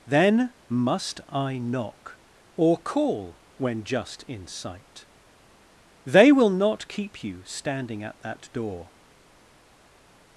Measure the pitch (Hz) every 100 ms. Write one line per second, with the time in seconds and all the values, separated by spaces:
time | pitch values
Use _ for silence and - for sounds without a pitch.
0 | - 143 190 226 254 _ _ 120 123 185
1 | - - - 139 135 131 120 127 107 -
2 | - - _ _ _ - 165 170 - 294
3 | 294 127 90 - _ - 127 113 104 127
4 | 101 - - 113 90 - 110 90 _ -
5 | - _ _ _ _ _ _ _ _ _
6 | - 156 262 277 220 185 202 220 - -
7 | 202 - 104 90 92 - 151 135 120 107
8 | 107 - 113 110 - 123 110 90 82 _
9 | _ _ _ _ _ _ _ _ _ _
10 | _ _ _